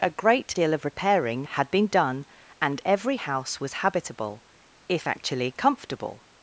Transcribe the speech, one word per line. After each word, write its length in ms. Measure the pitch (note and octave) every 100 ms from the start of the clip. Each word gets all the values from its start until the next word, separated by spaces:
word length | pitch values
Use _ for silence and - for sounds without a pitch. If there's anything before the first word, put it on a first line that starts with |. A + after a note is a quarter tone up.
A 60 | F#3
great 380 | - G#3 B3+ -
deal 260 | - D#3+
of 100 | D#3
repairing 600 | D3 - F#3+ G3 A#2+ A#2+
had 320 | C#3+ - C#3
been 160 | F#3 G#3
done 360 | F#3+ D3 C3 C#3+ - - -
and 200 | D3 C#3
every 320 | F3+ G3 A#3
house 480 | C4+ - C3+ C3 -
was 180 | C#3 -
habitable, 640 | F#3+ F3 - - G#2+ G#2 _ _ _ _ -
if 180 | E3+ -
actually 460 | - - C3 B2+
comfortable. 760 | - C4+ C4+ - C3+ G#2 G2+ - _